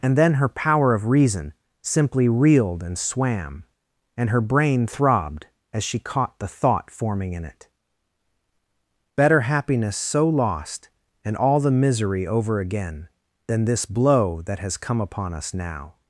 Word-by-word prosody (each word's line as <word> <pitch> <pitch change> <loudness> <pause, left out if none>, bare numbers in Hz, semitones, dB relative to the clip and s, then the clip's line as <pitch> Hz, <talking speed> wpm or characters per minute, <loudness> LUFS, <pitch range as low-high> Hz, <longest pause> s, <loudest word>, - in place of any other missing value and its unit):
And 130 +1 +1
then 160 +1 +5
her 135 -1 +2
power 145 0 +2
of 110 -1 -2
reason 115 - +2 0.3
simply 130 -5 +1
reeled 120 - +4
and 90 0 -8
swam, 105 - -3 0.5
and 120 -1 -1
her 120 +2 +2
brain 130 +1 +2
throbbed 110 - 0 0.3
as - - -3
she - - -3
caught - - -4
the - - -7
thought - - -1
forming 100 -5 -5
in 85 -1 -9
it: - - -19 1.5
"Better 150 +2 +5
happiness 130 -6 -1
so 150 +9 +1
lost, 110 - -2 0.3
and 105 0 -5
all 135 +6 +3
the 145 -1 +1
misery 110 -8 +1
over 110 0 -1
again, 90 -4 -7 0.4
than 115 -1 -1
this 120 -1 0
blow 115 -7 +2
that 100 +3 -7
has 95 -4 -5
come 120 +5 -3
upon 100 -3 -6
us 80 -1 -8
now! 85 -3 -10
115 Hz, 155 wpm, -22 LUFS, 95-135 Hz, 1.5 s, then